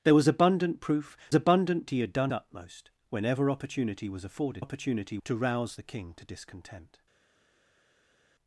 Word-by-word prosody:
There 155 -1 +8
was 150 0 +7
abundant 175 +1 +4
proof 150 -1 -2 0.2
abundant 175 +1 +4
he 130 -4 0
had 115 - -3
done 135 0 0
utmost, - - -10 0.2
whenever 130 +6 0
opportunity 135 -7 -4
was 95 +1 -10
afforded 135 +6 -6
opportunity, 115 -7 -5
to 125 - -3
rouse 120 -2 -2
the - - -14
King 95 -8 -12
to - - -21
discontent. - - -17
135 Hz, 140 wpm, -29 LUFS, 115-150 Hz, 0.2 s, There